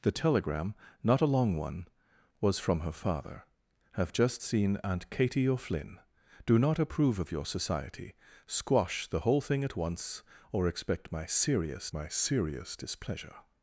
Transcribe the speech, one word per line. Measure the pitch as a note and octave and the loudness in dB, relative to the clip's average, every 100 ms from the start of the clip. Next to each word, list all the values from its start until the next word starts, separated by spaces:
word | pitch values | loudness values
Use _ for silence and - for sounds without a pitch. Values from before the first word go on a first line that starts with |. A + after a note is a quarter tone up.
The | G#2+ | 0
telegram, | - D#3+ B2 D#2+ D2+ F2+ - - _ | 2 2 2 2 -2 -4 -8 -20 _
not | A2 C3 | 2 4
a | D3 | 4
long | C3+ A#2 D#2+ | 4 4 0
one, | D2+ F2+ E2+ _ _ _ _ _ | -2 -6 -12 _ _ _ _ _
was | G#2 F#2 | 0 2
from | - E2+ | 0 0
her | D#2+ | 0
father: | - G#2 D#2 - - - _ _ _ _ | -4 -4 -4 -6 -16 -18 _ _ _ _
"Have | - F2 | -4 -2
just | - B2 - | 2 2 2
seen | - A2 G2+ G2+ | -2 2 2 0
Aunt | G2 F2+ - | -2 -4 -4
Katie | - B2+ C#3 C3 | -2 0 2 0
O'Flynn. | B2+ - E2+ - - _ _ _ - | 0 -4 -6 -6 -16 _ _ _ -8
Do | - A2+ | 6 6
not | C#3 D#3+ | 6 2
approve | D3+ - C#3+ G2 | 0 2 2 2
of | E2 | -2
your | D#2 | -4
society. | C#2+ F2 - D#2 - - - - - - - | -4 -4 -2 -2 -4 -12 -14 -16 -20 -20 -8
Squash | - - C3 G#2 - - | -6 2 2 2 -4 -4
the | F2 | -2
whole | A2+ C#3+ | 2 0
thing | - C#3 | 0 -2
at | C#3 | -2
once, | - E2 E2+ - - _ - - | -2 -4 -4 -8 -12 _ -20 -6
or | G2+ F2+ | 0 0
expect | - - F2 - | -2 -4 -4 -4
my | D#2+ | -8
serious | D#2+ - - B2 D#2+ C2 - | -2 0 2 0 -2 -6 -8
my | D#2 D2+ | -8 -6
serious | - - C3+ D#2+ C2 - - | -4 0 0 0 -4 -10 -12
displeasure. | C2 - - E2 - - _ _ | -10 -10 -8 -8 -10 -18 _ _